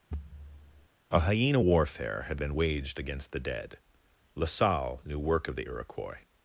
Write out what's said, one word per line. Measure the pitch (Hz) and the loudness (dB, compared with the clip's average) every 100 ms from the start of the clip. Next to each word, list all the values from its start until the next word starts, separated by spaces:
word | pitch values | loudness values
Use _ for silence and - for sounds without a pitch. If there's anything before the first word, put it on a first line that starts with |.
| _ 76 - - - - - - _ _ _ | _ -8 -8 -16 -16 -18 -20 -20 _ _ _
A | 85 | 2
hyena | 82 110 131 135 | 4 4 4 4
warfare | 90 85 76 - 58 52 - | 6 6 4 -2 -6 -6 -6
had | 69 | -4
been | 73 | -2
waged | 76 80 76 67 - | 0 0 0 -4 -6
against | 69 69 - | -6 -6 -6
the | 69 | -6
dead. | 65 58 - - _ _ _ _ _ | -6 -6 -10 -16 _ _ _ _ _
La | - | -4
Salle | 78 - 107 80 64 62 73 | 0 4 4 2 -2 -6 -6
knew | 73 | -2
work | 76 82 - | 2 2 2
of | 65 | -6
the | |
Iroquois." | 60 58 - - 50 50 _ _ | -6 -8 -10 -10 -10 -12 _ _